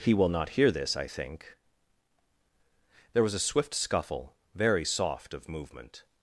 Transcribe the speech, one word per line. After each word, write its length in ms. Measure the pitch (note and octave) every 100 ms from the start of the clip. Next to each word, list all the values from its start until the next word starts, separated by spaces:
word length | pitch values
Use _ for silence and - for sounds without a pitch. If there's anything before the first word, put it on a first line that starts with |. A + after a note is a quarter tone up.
"He 120 | -
will 140 | G#2 F2+
not 280 | E2+ D2+ -
hear 140 | C3+
this, 260 | D2+ C#2 C#2
I 100 |
think." 520 | C2+ - C2 D#2 - - _ _ _ _ _ _ _ _ _ _ _ _ _ _ _
There 120 | A#2+
was 100 | A2
a 160 | G2+ -
swift 260 | D3 C#3+
scuffle, 640 | - - F2+ - C2+ C2+ _ _
very 300 | F2 A2+ F#2+
soft 480 | D2+ - F2+ C2 -
of 160 | C#2 -
movement. 560 | D#2+ C#2+ B1+ A#1 - _ _